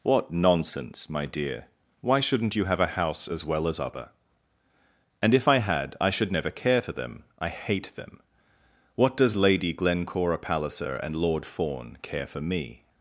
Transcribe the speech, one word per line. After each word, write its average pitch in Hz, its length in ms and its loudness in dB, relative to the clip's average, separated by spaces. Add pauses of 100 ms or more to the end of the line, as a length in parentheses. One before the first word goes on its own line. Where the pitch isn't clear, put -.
"What - 280 2
nonsense, 85 760 2
my 76 160 -4
dear! 69 420 -6 (340)
Why 131 200 2
shouldn't 113 340 0
you 104 100 2
have 92 140 0
a 90 80 4
house 82 400 -2
as 76 180 -6
well 78 220 0
as 80 120 0
other?" 64 300 -8 (1120)
"And 113 140 6
if 131 140 4
I 139 80 6
had, 80 440 -2
I 95 100 4
should 95 200 0
never 87 200 0
care 123 300 0
for 90 140 -4
them. 62 320 -8 (140)
I 85 100 -4
hate - 460 -6
them. - 260 -16 (760)
What 131 220 2
does 117 200 4
Lady 92 360 4
Glencora 87 680 0
Palliser 76 580 -4
and 78 200 -6
Lord 80 280 0
Fawn 65 580 -6
care 69 240 -6
for 73 140 -10
me?" 76 420 -4 (180)